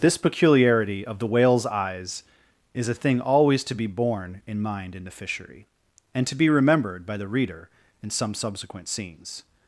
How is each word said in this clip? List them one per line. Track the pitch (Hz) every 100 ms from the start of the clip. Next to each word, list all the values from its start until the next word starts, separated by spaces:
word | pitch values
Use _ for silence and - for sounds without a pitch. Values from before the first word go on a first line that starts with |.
This | 160 -
peculiarity | 165 - 170 139 123 113 104 98
of | 107 101
the | 113
whale's | 120 127 123 110
eyes | 104 95 92 90 - _ _ _ _ _
is | 123 117
a |
thing | 117 143 123
always | 123 139 147 135
to | -
be | 113
borne | 113 92 120 107 90 92 -
in | 104
mind | 107 101 92
in | 92
the | 92
fishery; | - 95 - 92 64 _ _ _ _ _
and | 127
to | 127 135
be | 160
remembered | 147 135 156 104 90
by | 87 104
the | 98
reader | 123 117 80 82 _ _ _
in | 107
some | - 110
subsequent | 101 110 98 - 95 82
scenes. | - 95 82 - - _ _